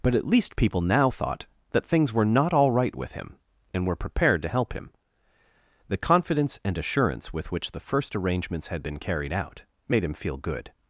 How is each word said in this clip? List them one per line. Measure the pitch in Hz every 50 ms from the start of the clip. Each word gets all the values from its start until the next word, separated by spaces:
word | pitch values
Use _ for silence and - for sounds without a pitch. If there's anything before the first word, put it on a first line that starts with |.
But | - 127 123
at | 120 -
least | 139 214 240 - - -
people | - 123 101 - 92
now | 87 87 101 139 139 131
thought | - - - - 67 - - _ _ _ _ _
that | - 120 -
things | - 170 160 156 127
were | 110 113 107
not | 107 113 127 147 175
all | 175 147 143 135
right | 117 123 127 113 -
with | - - -
him | - - - - - _ _ _ _ _ _ _
and | - 92 90
were | 92 87
prepared | - - 82 _ - 170 147 101 80 76
to |
help | 80 - 127 120 _ -
him. | - - - _ _ _ _ _ _ _ _ _ _ _ _ _ _ _ _ _ _ _
The | - 98
confidence | - - - 170 180 - - 165 143 147 135 - - _
and | 101 90
assurance | 80 78 - - 139 131 90 65 57 - -
with | - 80 - -
which | 90 85 - -
the | - 80
first | - - - 139 139 - -
arrangements | 104 90 92 90 90 87 - 87 82 -
had | - 87 78
been | 69 73 73 71
carried | - - 87 78 73 71 80
out | 98 82 - - - - _ _ _ _
made | - 131 110 87
him | 76 73
feel | - - 85 67
good. | 69 - 85 73 60 - - _ _ _